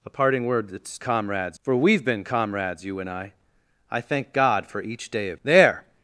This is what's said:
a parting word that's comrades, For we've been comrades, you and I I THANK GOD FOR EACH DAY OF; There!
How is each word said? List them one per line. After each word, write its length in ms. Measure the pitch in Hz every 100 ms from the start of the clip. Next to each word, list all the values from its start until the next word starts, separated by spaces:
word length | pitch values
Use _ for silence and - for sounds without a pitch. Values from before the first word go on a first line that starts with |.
a 40 | -
parting 360 | - 135 131
word 240 | 120 120 101
that's 300 | 92 - -
comrades, 600 | 127 113 101 98 90 -
For 140 | - 123
we've 280 | 165 214
been 200 | 127 110
comrades, 600 | 95 123 107 101 95 87
you 140 | 95 95
and 100 | 92
I 260 | 92 98 _ _ _ _ _ _
I 80 | 120
THANK 320 | - 143 131
GOD 340 | 135 135 104 90
FOR 140 | 104
EACH 280 | 101 120 -
DAY 200 | 113 98
OF; 100 | 85
There! 420 | 135 175 147 92 _ _